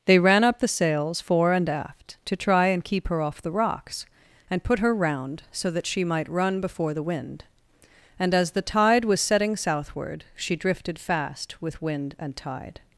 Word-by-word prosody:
They 185 -1 +9
ran 190 +4 +7
up 240 0 +4
the 250 - +2
sails 160 -4 0
fore 175 0 +3
and 180 -3 +1
aft 150 0 -7
to 195 - -3
try 185 -1 +4
and 185 -2 +1
keep 195 -1 -3
her 165 -2 -1
off 150 -1 -4
the 165 - -6
rocks, 220 +4 -2 0.4
and 185 -2 -2
put 245 -2 +1
her 235 +2 +3
round 150 -5 -2
so 185 - -3
that 175 0 -4
she 190 - 0
might 165 -3 -2
run 190 +2 0
before 170 -4 -3
the 155 0 -4
wind, 165 -3 -6 0.8
and 185 0 0
as 180 -2 +3
the 195 +2 -1
tide 220 +4 +4
was 200 -4 +3
setting 210 0 +3
southward 145 - -4
she 180 - -2
drifted 175 0 -3
fast 155 -5 -4
with 160 -2 -8
wind 145 -3 -5
and 145 -5 -9
tide. 140 -3 -11
175 Hz, 195 wpm, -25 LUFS, 155-190 Hz, 0.8 s, They